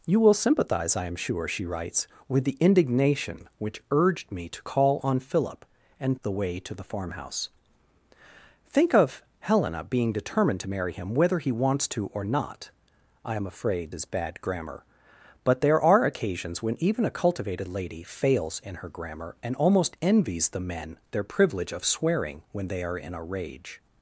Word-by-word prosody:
"You 200 +7 +5
will 215 -2 +9
sympathize, 210 - +2
I 90 - -2
am 90 0 -6
sure" - - -3
(she - - -3
writes), 85 0 -2 0.2
"with 135 0 +2
the 135 0 -2
indignation 145 -6 +3
which 105 0 -7
urged 165 - +3
me 85 -3 -8
to - - -11
call 140 +1 +3
on 135 -1 +2
Philip, 130 - -2 0.4
and 130 0 0
the 105 - -3
way 95 -3 -3
to - - -10
the - - -11
farmhouse. - - -6 1.2
Think 330 +5 +3
of - - +5 0.2
Helena 85 - +1
being 115 +2 0
determined 110 - +1
to - - -7
marry 90 -3 -3
him, 95 +6 -7
whether 175 +4 +4
he 135 -4 -1
wants 135 +4 +2
to 105 -5 -4
or 105 -1 -6
not! - - -3 0.5
I 115 -1 -4
am 100 -2 -3
afraid 85 -2 -4
is - - -6
bad - - -5
grammar. - - -6 0.6
But 125 0 +4
there 150 +2 +5
are 160 -3 +7
occasions 90 - -4
when 115 +5 -2
even 215 +6 +2
a - - 0
cultivated 100 - -1
lady 90 -3 -7
fails 125 - 0
in - - -11
her - - -11
grammar, 85 0 -10
and 120 +2 -4
almost 180 +3 +4
envies 175 - +3
the 95 - -6
men 80 -3 -8
their 105 -3 -2
privilege 195 - +1
of - - -7
swearing 155 - +1
when 100 -3 -6
they 90 -2 -4
are 90 +1 -4
in 85 +1 -10
a 80 -1 -8
rage. 85 -7 -9
115 Hz, 180 wpm, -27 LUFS, -, 1.2 s, will